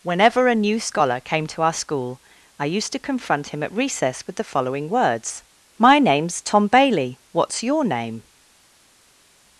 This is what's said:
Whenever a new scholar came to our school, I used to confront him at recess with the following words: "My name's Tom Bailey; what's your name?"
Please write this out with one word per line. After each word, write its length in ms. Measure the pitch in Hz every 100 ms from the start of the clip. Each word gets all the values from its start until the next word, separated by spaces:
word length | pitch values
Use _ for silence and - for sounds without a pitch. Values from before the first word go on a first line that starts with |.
Whenever 440 | 170 175 220 247 254
a 80 |
new 240 | 226 208 220
scholar 400 | - - 139 123
came 260 | - 160
to 160 | 156 -
our 120 | 160
school, 460 | 160 - 143 123 127 _ - _ -
I 80 |
used 260 | 147 190 -
to 140 | 269 -
confront 420 | 262 - 147 143
him 120 | 147
at 100 | 143
recess 540 | 196 262 - 135 -
with 100 | -
the 140 | 185 220
following 400 | 143 127 139 151
words: 540 | 240 180 117 - - _ _ _ -
"My 220 | 240 294
name's 420 | 226 143 170 -
Tom 240 | - 208
Bailey; 540 | 208 247 277 185 127 127 _
what's 280 | 165 - -
your 240 | 226 311
name?" 380 | 247 120 117 113 _ _ _ _ _ _ _ _ _ _ _ _ _